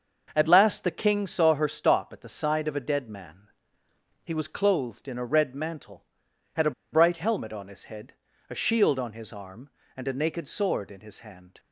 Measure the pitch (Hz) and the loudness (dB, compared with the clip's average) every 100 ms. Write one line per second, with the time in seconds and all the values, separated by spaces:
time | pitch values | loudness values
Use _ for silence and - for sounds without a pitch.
0 | _ _ _ 156 151 180 214 - 175 - | _ _ _ 0 6 8 8 2 -2 0
1 | 208 208 196 - 160 143 151 - 160 117 | 0 0 0 2 4 4 0 0 2 2
2 | 92 104 120 - 151 156 151 139 123 143 | 0 -14 -4 -2 0 0 -2 -4 -2 -4
3 | 120 101 85 87 104 _ _ _ _ _ | -4 -12 -14 -20 _ _ _ _ _ _
4 | _ _ - 160 147 - 202 175 123 - | _ _ -6 -4 -4 0 2 2 -2 -8
5 | - 123 123 151 143 131 160 160 - 90 | -10 -6 2 2 2 -4 -6 -8 -14 -20
6 | _ _ _ _ _ - 151 131 _ 156 | _ _ _ _ _ -2 -2 -2 _ 4
7 | 170 175 185 196 113 107 98 98 - 107 | 4 2 -2 -2 -4 -8 -10 -12 -10 -12
8 | 120 _ _ _ _ 123 - 226 185 131 | -12 _ _ _ _ -2 0 4 4 2
9 | 120 107 110 107 95 98 139 _ _ - | -4 -8 -10 -10 -12 -14 -18 _ _ -8
10 | 131 127 156 160 147 - 202 127 98 98 | -6 -2 -2 -2 -6 -2 0 0 -4 -12
11 | 107 - 113 92 90 - _ | -8 -8 -8 -16 -20 -20 _